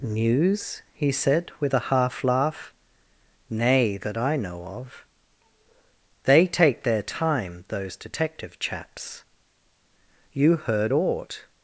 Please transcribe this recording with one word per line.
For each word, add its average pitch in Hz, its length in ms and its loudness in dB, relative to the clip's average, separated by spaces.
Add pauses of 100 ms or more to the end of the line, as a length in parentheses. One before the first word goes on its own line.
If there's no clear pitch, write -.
"News?" 120 800 0 (120)
he 143 180 0
said, 151 480 0
with 139 140 0
a 127 60 2
half 127 440 0
laugh. 131 500 0 (760)
"Nay, 117 480 2
that 104 200 -6
I 131 180 0
know 87 300 -6
of. 113 400 -12 (1200)
They 156 220 6
take 165 360 2
their 113 180 0
time, 101 680 -4
those 98 280 -6
detective - 640 -8
chaps. - 640 -10 (1080)
You 151 240 4
heard 110 360 0
aught?" 143 540 -2 (180)